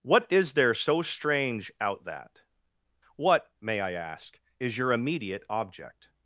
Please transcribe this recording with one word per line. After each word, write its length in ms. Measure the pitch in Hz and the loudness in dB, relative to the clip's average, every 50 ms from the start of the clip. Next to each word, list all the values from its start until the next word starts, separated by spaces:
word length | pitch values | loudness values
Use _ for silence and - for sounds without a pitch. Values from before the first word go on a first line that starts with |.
| _ | _
What 220 | 123 175 233 233 _ | 4 4 4 4 _
is 220 | 180 190 185 147 135 | 2 2 2 2 2
there 200 | 147 131 120 113 | 4 4 4 4
so 300 | - - 151 151 165 165 | 2 2 2 2 2 0
strange 680 | - - - - 151 147 143 139 127 117 107 95 - - _ | -4 -6 -4 0 0 0 2 0 -2 -4 -6 -8 -10 -8 _
out 260 | 107 101 98 - - | -4 -4 -4 -4 -8
that? 360 | 90 78 69 55 - _ _ _ _ _ _ _ _ _ _ _ _ _ _ _ _ _ | -12 -12 -12 -14 -18 _ _ _ _ _ _ _ _ _ _ _ _ _ _ _ _ _
What, 340 | - 143 190 175 151 - _ _ _ | -2 4 4 4 4 2 _ _ _
may 180 | 107 110 110 101 | -6 -4 -2 -2
I 120 | 98 92 | -2 -2
ask, 480 | 90 87 82 80 80 - - - _ _ _ _ _ _ | -4 -6 -6 -8 -10 -12 -16 -20 _ _ _ _ _ _
is 160 | 127 123 107 | -6 -4 -2
your 160 | 120 127 127 120 | 0 0 2 2
immediate 500 | 117 120 139 175 156 113 95 95 101 - | 2 0 -2 -4 -4 -4 -6 -8 -8 -6
object? 600 | - 107 110 110 92 - - 71 60 - _ - _ _ _ _ | -4 -4 -4 -4 -6 -10 -16 -16 -16 -18 _ -20 _ _ _ _